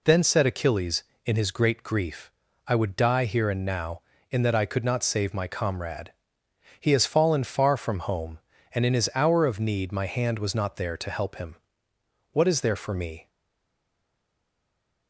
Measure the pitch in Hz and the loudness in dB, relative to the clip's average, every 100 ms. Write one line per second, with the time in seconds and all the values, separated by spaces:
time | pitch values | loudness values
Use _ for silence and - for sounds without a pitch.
0 | - 170 170 165 131 - 143 104 90 82 | 6 4 4 4 4 2 0 2 -2 -6
1 | - _ - 110 101 - 117 117 - 110 | -8 _ -2 0 0 2 2 2 -2 -2
2 | 85 - - _ _ _ - 120 110 - | -2 -8 -20 _ _ _ -2 0 0 2
3 | 120 127 123 113 107 95 95 92 82 82 | 2 2 0 0 0 0 -2 -4 -6 -10
4 | _ _ _ 127 120 113 104 127 120 123 | _ _ _ 0 2 2 0 -2 -2 -2
5 | - 110 101 101 92 - 107 92 85 80 | -2 0 0 -2 -6 -4 -2 -2 -6 -8
6 | 82 _ _ _ _ _ _ - 151 135 | -12 _ _ _ _ _ _ -4 2 2
7 | - 156 160 151 123 - 135 139 - 98 | 4 2 4 2 -2 2 2 2 -2 -4
8 | - 90 80 82 _ _ _ 120 123 127 | -4 -4 -6 -12 _ _ _ -2 2 2
9 | - 131 151 170 147 101 110 101 92 98 | 0 0 2 4 2 0 -2 -2 -2 -4
10 | 98 123 120 110 101 110 101 - 87 82 | -4 -2 -2 -2 -2 -2 -2 -4 -6 -6
11 | - - 98 - 85 80 _ _ _ _ | -6 -4 -6 -6 -12 -12 _ _ _ _
12 | _ _ _ 143 175 156 117 101 - 92 | _ _ _ 0 2 2 0 -2 -4 -4
13 | 85 80 _ _ _ _ _ _ _ _ | -4 -10 _ _ _ _ _ _ _ _
14 | _ _ _ _ _ _ _ _ _ _ | _ _ _ _ _ _ _ _ _ _